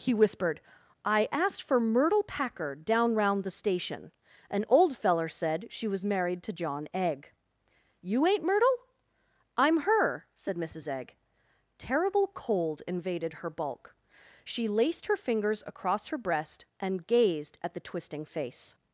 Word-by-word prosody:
He 250 Hz, -2 st, +1 dB
whispered, 190 Hz, -7 st, +3 dB, 0.4 s
"I 215 Hz, +1 st, +4 dB
asked 385 Hz, +2 st, +1 dB
for 260 Hz, -3 st, +3 dB
Myrtle 260 Hz, -, +4 dB
Packer 235 Hz, -, -4 dB
down 225 Hz, +10 st, +2 dB
round 200 Hz, -2 st, +2 dB
the 190 Hz, -, -5 dB
station. 180 Hz, -1 st, -3 dB, 0.4 s
An 200 Hz, +1 st, -1 dB
old 270 Hz, -, +6 dB
feller 165 Hz, -2 st, +2 dB
said 160 Hz, +6 st, -2 dB
she 225 Hz, -, -5 dB
was 195 Hz, -2 st, -3 dB
married 180 Hz, -3 st, 0 dB
to 215 Hz, -, -6 dB
John 150 Hz, -4 st, -5 dB
Egg. 165 Hz, -7 st, -2 dB, 0.7 s
You 230 Hz, -, +1 dB
ain't 370 Hz, -3 st, +3 dB
Myrtle?" -, -, +4 dB, 0.7 s
"I'm 315 Hz, +3 st, +5 dB
her," 425 Hz, +4 st, +3 dB
said 195 Hz, -, -5 dB
Missus 160 Hz, -2 st, -7 dB
Egg. 130 Hz, -3 st, -7 dB, 0.6 s
Terrible 390 Hz, -, +2 dB
cold 175 Hz, -, -2 dB
invaded 175 Hz, -2 st, -4 dB
her 170 Hz, -, -3 dB
bulk. 155 Hz, -, -7 dB, 0.5 s
She 230 Hz, -3 st, -2 dB
laced 235 Hz, -, +1 dB
her 415 Hz, -1 st, +3 dB
fingers 215 Hz, -5 st, -1 dB
across 200 Hz, +3 st, -2 dB
her 310 Hz, -, -4 dB
breast 160 Hz, -8 st, -3 dB, 0.2 s
and 190 Hz, -3 st, -3 dB
gazed 185 Hz, -10 st, +3 dB
at 170 Hz, 0 st, -6 dB
the 175 Hz, -, -10 dB
twisting 160 Hz, -4 st, -7 dB
face. -, -, -7 dB
200 Hz, 150 wpm, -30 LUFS, 170-255 Hz, 0.7 s, old